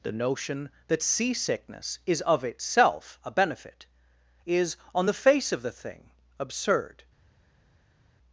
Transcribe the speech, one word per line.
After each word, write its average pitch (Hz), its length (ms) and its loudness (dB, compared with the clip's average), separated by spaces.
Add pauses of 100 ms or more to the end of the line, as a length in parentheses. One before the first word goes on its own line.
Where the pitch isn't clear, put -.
The 110 80 -4
notion 135 580 -4 (180)
that 160 160 0
seasickness - 1040 -4
is 165 140 0
of 151 220 2
itself 120 800 2
a 127 80 -10
benefit, - 540 -2 (600)
is, 175 320 0 (180)
on 180 140 2
the 208 80 0
face 277 380 4
of 131 100 -4
the 117 100 -4
thing, - 380 -14 (280)
absurd. 139 680 -2 (1300)